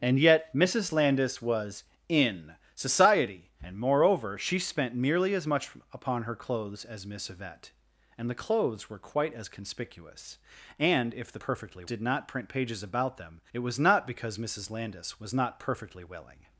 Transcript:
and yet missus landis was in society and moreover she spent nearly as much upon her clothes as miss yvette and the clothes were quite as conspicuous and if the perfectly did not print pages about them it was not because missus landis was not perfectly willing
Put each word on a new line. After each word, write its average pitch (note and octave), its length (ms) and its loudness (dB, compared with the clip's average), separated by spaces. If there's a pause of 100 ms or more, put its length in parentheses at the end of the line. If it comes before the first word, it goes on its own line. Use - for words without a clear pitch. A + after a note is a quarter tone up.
and B2+ 180 4
yet D#3+ 320 8
missus F3+ 400 2
landis C#3 500 2
was A2 420 -2 (260)
in G#2 440 2 (220)
society C3+ 760 4 (120)
and F2+ 140 -10
moreover C3 600 4
she - 180 -2
spent B2+ 380 -2
nearly E3+ 400 2
as E3+ 100 -4
much D3 240 -2 (240)
upon A#2+ 300 -4
her A2+ 120 -6
clothes G#2 480 -6
as G#2 220 -12
miss G2+ 240 -10
yvette F2+ 400 -14 (480)
and A#2 100 -6
the A#2+ 80 -4
clothes D3+ 540 -2
were G#2+ 80 -12
quite D3 380 -4
as A2 120 -10
conspicuous - 920 -14 (400)
and C#3+ 340 2
if A#2 180 -10
the G#2+ 80 -10
perfectly F#2 460 -6
did G#2+ 180 -6
not B2+ 260 0
print A#2+ 220 -6
pages A#2 340 -4
about A#2+ 360 -2
them E2 220 -16 (120)
it A#2+ 60 -4
was A#2+ 200 -2
not F3+ 280 6
because A2+ 320 -6
missus G#2+ 320 -8
landis A2 500 -8
was G#2+ 140 -8
not B2+ 240 0
perfectly G2+ 460 -6
willing D2 420 -16 (140)